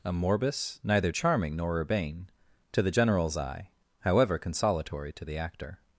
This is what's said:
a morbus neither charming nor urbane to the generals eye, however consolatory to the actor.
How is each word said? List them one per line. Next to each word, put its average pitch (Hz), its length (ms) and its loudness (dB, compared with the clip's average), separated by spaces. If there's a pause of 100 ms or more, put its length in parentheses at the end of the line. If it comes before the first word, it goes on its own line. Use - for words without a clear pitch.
a 90 80 -2
morbus 101 720 0
neither 95 280 2
charming 95 460 0
nor 85 240 0
urbane 85 500 -2 (420)
to - 100 2
the 95 100 2
generals 92 440 2
eye, 76 340 -6 (320)
however 98 360 4
consolatory 78 760 -2
to - 140 -14
the 76 120 -6
actor. 80 420 -8 (200)